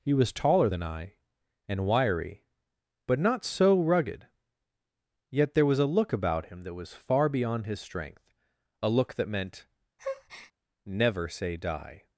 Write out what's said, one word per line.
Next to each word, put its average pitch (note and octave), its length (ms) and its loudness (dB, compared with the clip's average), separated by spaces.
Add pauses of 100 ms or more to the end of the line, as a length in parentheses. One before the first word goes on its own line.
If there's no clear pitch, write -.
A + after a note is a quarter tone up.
He C#3+ 120 2
was C3 180 4
taller D3+ 360 2
than F2+ 160 -2
I, E2 340 -8 (520)
and G2 180 -2
wiry, G2 600 0 (640)
but B2+ 100 2
not A3 260 0
so F#3 380 4
rugged. D#3+ 460 0 (1000)
Yet C#3+ 260 0
there D3+ 120 6
was C#3 140 4
a C#3+ 60 4
look D#3 260 0
about E2+ 340 -2
him F2+ 160 -16
that F2 120 -10
was F2 200 -12
far C#3+ 340 0
beyond A#2 380 -2
his G#2+ 140 -6
strength. - 520 -10 (480)
A A2 80 -2
look B2 260 0
that G2+ 140 -2
meant, F#2+ 380 -8 (1200)
never F#2+ 420 0
say F2 300 -6
die. D2 480 -8 (120)